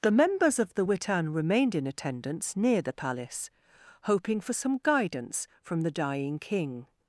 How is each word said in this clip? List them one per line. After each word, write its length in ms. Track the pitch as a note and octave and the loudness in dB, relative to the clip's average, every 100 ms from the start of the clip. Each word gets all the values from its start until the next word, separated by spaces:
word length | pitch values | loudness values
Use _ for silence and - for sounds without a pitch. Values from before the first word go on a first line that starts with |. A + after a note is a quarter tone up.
The 60 | C#4 | 6
members 480 | A3 E4+ G4 E4 B3+ | 6 4 4 4 4
of 160 | A3 | -2
the 100 | - | 0
Witan 520 | F#3+ G3 - F#3 D#3 | 0 0 0 0 0
remained 400 | D#3+ D#3+ A3 C4+ | 0 2 4 2
in 120 | F3+ C3+ | 0 -4
attendance 720 | - C#3+ B2 C3 D#3 - F#3+ | -4 -6 -6 -6 -6 -4 0
near 240 | A#3+ G#3+ | 2 2
the 140 | C3 | 0
palace, 560 | - C3 B2 B2 - - _ _ _ - - | -6 -6 -6 -8 -10 -12 _ _ _ -20 -8
hoping 360 | - G3+ G#3+ G#3+ | 0 0 2 -2
for 140 | - | -2
some 260 | A#3+ C4 C4+ | -2 -2 0
guidance 640 | - C#4+ G3 C3 A#2+ - - _ | 2 2 0 -4 -6 -8 -10 _
from 220 | - E3+ | -4 0
the 80 | E3 | 0
dying 480 | D#3 C#3+ C#3 C#3 D3 | -2 -2 -2 -4 -6
king. 480 | - G3+ D3 B2 B2+ _ | -4 -4 -2 -6 -14 _